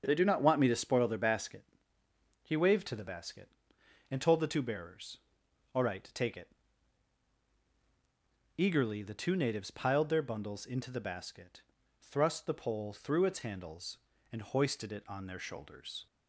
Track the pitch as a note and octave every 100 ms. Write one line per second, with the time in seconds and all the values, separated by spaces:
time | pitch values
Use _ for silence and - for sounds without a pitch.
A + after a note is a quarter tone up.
0 | C#3 D3+ F#3+ F#3 C#3+ D3+ C3 A#2 - B2+
1 | A#2 G#2+ A2 A2 - - _ _ _ _
2 | _ _ _ _ _ D#3 F3+ G#3 - G#2+
3 | F#2+ F2 - - G2 _ _ _ _ _
4 | _ C3+ E3+ E3 D#3 D#3 A#2 G2+ E2+ G2+
5 | - - _ _ _ _ _ C3 B2 F#2+
6 | - - A#2 - F2 _ _ _ _ _
7 | _ _ _ _ _ _ _ _ _ _
8 | _ _ _ _ _ - F#3+ D#3+ A#2 G#2
9 | G2+ G#2 - F#3 B2+ G#2+ F#2+ - C3 C#3+
10 | D#3 D#3+ C#3 G#2+ G#2 G#2 - B2 B2+ B2
11 | G2+ F2+ - - F#2 - _ _ _ _
12 | - C#3+ D#3+ - - D3+ - G#2+ G#2 G2+
13 | - D#3 F#3+ F#3 A#2 F#2+ E2+ D#2 - -
14 | _ _ _ A2+ G2+ C3 C#3+ - G#2 G#2
15 | - G2 F#2+ F#2 - G2 C#3+ - - -
16 | - _